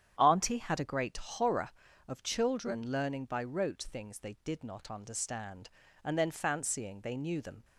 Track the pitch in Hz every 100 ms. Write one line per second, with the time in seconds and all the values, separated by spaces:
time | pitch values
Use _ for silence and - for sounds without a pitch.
0 | _ - 139 175 - 240 - 156 139 135
1 | 127 - - - 240 135 95 - - -
2 | - 131 - - 233 254 - 117 117 135
3 | 139 139 131 123 123 160 180 92 - 120
4 | 104 101 107 104 - 156 117 101 - 107
5 | 104 110 - 120 104 92 - - - -
6 | 139 156 165 - 160 151 160 - 104 98
7 | 117 127 151 170 107 98 -